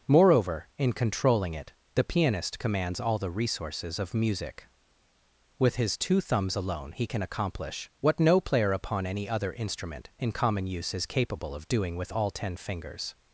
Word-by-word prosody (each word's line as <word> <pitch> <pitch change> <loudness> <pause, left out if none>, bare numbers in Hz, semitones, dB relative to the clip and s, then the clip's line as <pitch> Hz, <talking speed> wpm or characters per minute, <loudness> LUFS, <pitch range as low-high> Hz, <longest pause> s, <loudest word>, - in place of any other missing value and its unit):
Moreover, 125 - +7
in 130 -4 +2
controlling 110 -6 +2
it 80 -3 -10 0.2
the - - +4
pianist 130 - +1
commands 95 -4 -2
all 115 -2 +1
the 95 -3 -4
resources 85 -4 -3
of 95 -3 -4
music. 110 -4 -2 0.9
With 125 -2 +4
his 115 -5 +1
two 190 +1 +3
thumbs 95 - 0
alone 85 -7 -4
he 120 +6 -3
can - - -3
accomplish - - -5
what 155 +3 +3
no 165 +3 +7
player 115 - +2
upon 95 0 -2
any 100 +2 -4
other 100 -4 -2
instrument 85 - -6
in 115 -3 -1
common 100 -4 0
use 90 -2 -4
is 90 0 -2
capable 105 - -2
of 75 +1 -12
doing 95 -8 0
with 90 +1 -6
all 105 0 0
ten 95 -2 -5
fingers. 90 -3 -7
100 Hz, 170 wpm, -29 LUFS, 90-120 Hz, 0.9 s, Moreover